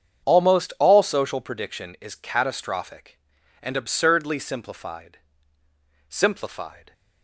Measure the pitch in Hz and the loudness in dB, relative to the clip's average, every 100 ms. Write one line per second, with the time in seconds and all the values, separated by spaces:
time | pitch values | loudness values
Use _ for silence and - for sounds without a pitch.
0 | _ _ - 175 180 185 - - 156 202 | _ _ 4 4 6 2 0 0 6 6
1 | 185 143 139 135 - 110 104 - 90 90 | 6 -2 -2 -4 -6 -8 -8 -8 -14 -14
2 | 104 - - 120 131 - - 92 - 85 | -16 -16 -4 -2 -2 -4 -6 -6 -6 -20
3 | _ _ _ _ _ _ - 135 117 - | _ _ _ _ _ _ -8 -6 -4 0
4 | 165 170 147 147 - 127 107 98 92 82 | 2 2 0 -6 -6 -8 -10 -14 -12 -14
5 | 85 _ _ _ _ _ _ _ _ _ | -18 _ _ _ _ _ _ _ _ _
6 | _ - 208 202 - - 82 - - _ | _ 0 0 0 -10 -10 -12 -14 -20 _
7 | _ _ | _ _